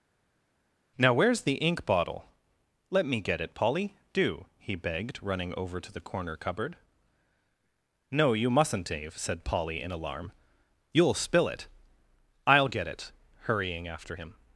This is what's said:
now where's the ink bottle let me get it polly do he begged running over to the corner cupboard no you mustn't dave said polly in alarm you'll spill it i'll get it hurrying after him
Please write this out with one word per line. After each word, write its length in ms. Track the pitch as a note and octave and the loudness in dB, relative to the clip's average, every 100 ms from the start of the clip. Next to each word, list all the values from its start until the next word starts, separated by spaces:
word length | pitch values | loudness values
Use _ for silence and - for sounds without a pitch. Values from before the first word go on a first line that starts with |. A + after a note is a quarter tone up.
| _ _ _ _ _ _ _ _ _ - | _ _ _ _ _ _ _ _ _ 4
now 160 | B2+ | 4
where's 280 | B2 A3 A#3+ | 6 4 4
the 140 | - | 0
ink 300 | C#3 D#3+ F3 | 0 0 0
bottle 400 | - F#2 E2 - - _ _ _ _ _ _ | 2 2 2 -6 -12 _ _ _ _ _ _
let 140 | F#3+ | 0
me 160 | F3 A#2 | 2 -2
get 200 | F#2+ E2 | 0 -2
it 140 | D#2+ | -4
polly 420 | - A2 D#3 G3+ _ _ | 0 0 0 -6 _ _
do 340 | - D3 E2 - _ | 0 0 -2 -12 _
he 200 | - F#2 | -8 -4
begged 440 | F2 E2 A#2 - | -4 -4 -6 -6
running 320 | G2 F#2 F2+ - | -4 -2 -2 -4
over 240 | F#2 F2+ | -6 -8
to 120 | - | -10
the 120 | - | -14
corner 320 | - G2 F2 D#2+ | -8 -6 -6 -6
cupboard 400 | - F#2 C3+ F3 _ _ _ _ _ _ _ _ _ _ _ _ _ | -6 -4 -6 -8 _ _ _ _ _ _ _ _ _ _ _ _ _
no 200 | C#3 D3 | 2 4
you 160 | A2 B2 | 4 4
mustn't 380 | B2+ D#3 G#2 E2+ | 4 2 0 -4
dave 320 | D#2 D#2 - | -8 -8 -8
said 240 | - F2 | -6 -4
polly 400 | - F#2+ E2 D#2+ | -2 -2 -2 -4
in 80 | D#2 | -6
alarm 400 | E2+ D#2 C#2 G#2+ _ _ _ _ _ _ | -6 -6 -8 -10 _ _ _ _ _ _
you'll 220 | D3+ E3 | 4 4
spill 340 | - - F3 A#2 | 2 2 2 2
it 180 | - - - - _ _ _ _ _ - | -2 -12 -20 -20 _ _ _ _ _ 4
i'll 220 | C#3 C#3 | 6 4
get 180 | G#2+ E2 | -2 -4
it 240 | - - - _ _ | -8 -14 -18 _ _
hurrying 480 | - G#2+ F#2 E2+ E2+ | -2 0 -2 -4 -8
after 260 | D#2+ - | -10 -10
him 240 | E2 E2 - _ | -10 -12 -16 _